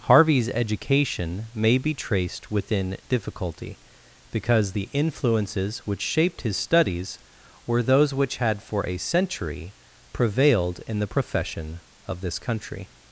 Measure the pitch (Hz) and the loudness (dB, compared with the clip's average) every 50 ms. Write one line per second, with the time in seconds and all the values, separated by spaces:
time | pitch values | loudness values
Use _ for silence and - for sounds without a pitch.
0 | - - 120 143 160 160 151 131 113 113 - 120 120 107 107 - - - 139 143 | 6 8 8 8 8 6 4 2 2 0 0 -2 0 0 -2 -4 0 2 2 2
1 | 143 - - - 87 80 87 98 113 113 - 110 110 110 123 131 135 151 151 - | 2 0 -2 -4 -2 -2 -2 -6 -8 -8 -4 2 4 4 4 4 2 -2 -4 -4
2 | - - 110 95 90 90 - - - - 107 104 - - 110 98 95 92 98 - | -2 0 0 0 0 0 -4 -10 -8 -2 -2 -2 0 0 -2 0 0 -2 -4 -8
3 | - - 127 117 - 110 - - 98 85 80 - 98 92 92 - - - - - | -4 -2 -2 -2 -2 -6 -6 -4 -4 -4 -4 -6 -10 -12 -12 -14 -20 -20 -20 -20
4 | - - - - - - - 110 - - 120 110 104 98 92 101 95 - - 139 | -20 -20 -20 -20 -18 -6 -6 -4 0 2 2 2 2 0 -2 -4 -4 -2 -2 -2
5 | 151 165 - - - 120 113 107 107 101 - 98 95 104 107 - - 107 101 - | -2 -2 -2 0 0 2 2 2 0 -2 -2 -2 -2 -2 -4 -6 -4 -4 -4 -4
6 | - - - 160 165 180 - - - 113 101 - - - 165 170 165 104 87 85 | -4 -2 0 0 0 0 -2 -4 -4 -4 -2 -4 -2 2 2 2 2 2 -2 -4
7 | 87 - - - - - - - - - - - - - 117 120 117 120 131 139 | -6 -8 -12 -14 -18 -20 -20 -20 -20 -20 -20 -14 -4 -2 0 0 2 4 4 4
8 | 151 139 139 135 139 131 - - 127 113 107 104 - - 110 101 - - 92 90 | 4 2 2 -2 -2 -2 -2 -2 0 0 0 -2 -4 -4 -4 -2 -2 -2 -4 -4
9 | - - - 175 196 185 - - 92 78 73 78 82 95 - - - - - - | -4 -2 0 0 0 0 -4 -6 -4 -4 -4 -6 -10 -12 -14 -20 -20 -20 -20 -20
10 | - - - - 127 110 98 120 139 147 123 95 87 90 87 - - - 110 104 | -20 -12 -2 0 0 0 2 4 4 4 4 4 2 0 -2 -6 -6 -4 -2 -2
11 | 104 - - 139 131 - - 85 80 - - 85 78 78 80 85 - - - - | -2 0 -2 -4 -2 0 -2 -2 -2 -2 -6 -8 -8 -8 -10 -12 -14 -20 -20 -14
12 | - - 95 87 95 90 - - - - 113 110 - - 98 95 95 - - - | -8 -8 -6 -4 -4 -6 -6 -4 -4 -4 -4 -4 -6 -10 -10 -12 -12 -14 -16 -20
13 | - - | -20 -20